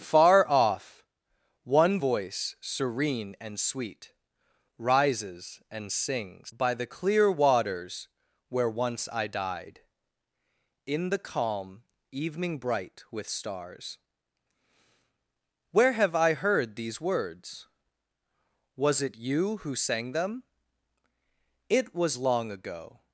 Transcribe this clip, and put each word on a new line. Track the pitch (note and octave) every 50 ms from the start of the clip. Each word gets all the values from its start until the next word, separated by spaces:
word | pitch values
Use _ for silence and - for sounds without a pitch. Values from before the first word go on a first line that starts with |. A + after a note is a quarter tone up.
Far | - - - D#3 D#3+ F3 F#3+ G3 F#3 -
off, | D3 C3+ A#2+ G#2+ F#2+ F#2+ - - - _ _ _ _ _ _ _ _ _ _ _ _ _ _
one | B2 C3 D3+ E3 F3+ G3+ F#3+
voice, | C#3 C3 B2 G#2+ G2 F2+ - - - - - _
serene | - - - - C#3 B2 A2+ B2 D3 D3+ C3+ A#2 G#2+ G2 G2 _
and | G#2+ A2 G#2 G2+
sweet, | - - - C3+ B2 G2+ - _ - - _ _ _ _ _ _ _ _ _ _ _ _ _ -
Rises | A2+ B2 B2+ C3+ C#3+ D3 B2 G#2 G#2+ F#2+ F2+ F2 - - - - _ _
and | A2 A2 G#2 G2
sings... | - - - - C3+ A#2+ G#2 F#2 F2+ F#2 - -
'By | A#2 A#2 C3+ B2
the | B2 A#2 B2
clear | - - - F3 F#3+ G#3+ G#3+ G#3 G3+
waters | F#3 D3 C#3+ C#3 C3 A#2+ G#2+ G#2 F#2+ F2 F2 F#2 - - - _ _ _ _ _ _ _ _ _
where | B2 B2+ B2 A#2
once | G#2+ A2+ B2 B2 A#2+ A2+ - -
I | A#2 A#2 G#2+
died, | G2+ F2+ G#2 F#2+ F#2+ F2+ E2+ F2+ F2+ - - _ _ _ _ _ _ _ _ _ _ _ _ _ _ _ _ _ _ _ _ _
In | - C#3+ D#3 F3 F#3
the | G3 G3
calm | - - - D#3 A#2+ A2+ G#2+ G2+ F#2+ F#2+ F#2+ A2 _ _ _ _ _ _
evening | - C3+ D#3 E3 D3 E3 F3+ F3 E3 C3
bright | B2+ B2 A#2 G#2 F#2+ - _ - - _
with | - G#2+ G2+ -
stars....' | - - - G#2+ G2 F#2 F2 F2+ F2+ - - - - _ _ _ _ _ _ _ _ _ _ _ _ _ _ _ _ _ _ _ _ _ _ _ _ _ _ _ _ _ _ _ _ _ _ _
Where | - G3 A#3+ C4 A#3+
have | G#3+ G#3+ F3 D#3+
I | D#3+ E3 E3 D#3+
heard | C3 D#3 G3+ G#3 E3 B2 A2+ G#2
these | A2+ A#2 A2+ G#2+ -
words? | D#3 F#3 F#3+ C#3+ G#2 F2 E2 F2+ - - - - - _ _ _ _ _ _ _ _ _ _ _ _ _ _ _ _ _ _ _ _ _ _
Was | C3 C3+ D3 C#3+ -
it | C#3 B2+ G2+
you | A2 A#2 B2+ C#3 D#3 F#3 G3+ A3
who | F#3+ - D3+ C3
sang | - - - A#2+ A2+ A#2 B2+
them? | B2+ D#3 F3+ G3 A3+ B3+ - _ _ _ _ _ _ _ _ _ _ _ _ _ _ _ _ _ _ _ _ _ _ _ _ _
It | G3 B3+ B3+ - -
was | F3 F3 D#3+ B2
long | B2 C3 C3 B2 A#2 A2+ A2
ago. | G2+ F#2+ - G2 F2 E2 D#2+ - - - _ _